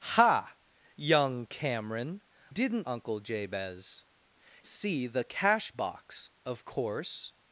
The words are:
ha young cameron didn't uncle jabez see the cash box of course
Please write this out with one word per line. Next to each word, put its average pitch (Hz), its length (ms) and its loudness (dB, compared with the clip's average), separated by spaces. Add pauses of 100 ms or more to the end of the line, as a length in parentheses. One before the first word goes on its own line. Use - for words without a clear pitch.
ha 190 560 6 (380)
young 143 500 4
cameron 120 760 -4 (240)
didn't 220 400 -2
uncle 117 360 -4
jabez 95 840 -6 (640)
see 151 400 0
the 120 180 0
cash 208 460 2
box - 600 -6 (140)
of 127 200 -8
course 123 680 -4 (200)